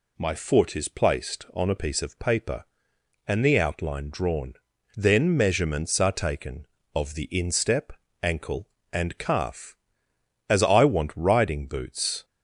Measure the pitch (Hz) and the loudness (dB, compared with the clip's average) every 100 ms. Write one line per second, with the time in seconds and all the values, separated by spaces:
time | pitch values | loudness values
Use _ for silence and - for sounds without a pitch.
0 | _ - 80 80 - 127 87 80 73 - | _ -6 -4 -4 4 4 4 -2 -8 0
1 | 104 65 - - - - 92 98 76 - | 2 2 -4 -12 -10 -4 -2 -2 -4 -4
2 | 73 _ - 117 - 58 - _ _ _ | -8 _ -2 -2 -4 -10 -12 _ _ _
3 | _ _ - 104 139 131 78 - 80 71 | _ _ -4 0 2 2 0 -2 -6 -6
4 | 73 - 90 80 65 - _ _ _ - | -8 -4 -2 -2 -6 -14 _ _ _ 0
5 | 101 104 170 160 101 90 82 73 80 - | 4 4 4 4 2 2 0 -2 -2 0
6 | 95 - 82 73 - 69 - _ _ 76 | 0 0 -4 -4 -10 -12 -16 _ _ -6
7 | 71 78 76 92 85 - - 127 - - | -4 -6 -4 -2 -2 -2 0 -2 -4 -20
8 | _ _ 90 82 - 73 - _ _ 90 | _ _ -4 -4 -4 -8 -8 _ _ -4
9 | 85 - - 135 62 - - _ _ _ | -4 -4 -2 -2 -2 -8 -20 _ _ _
10 | _ _ _ _ - 104 95 104 143 92 | _ _ _ _ 0 2 6 6 6 4
11 | 78 - 87 117 101 73 67 69 64 - | -2 0 4 4 2 -2 -6 -8 -8 -6
12 | - - - _ | -6 -6 -14 _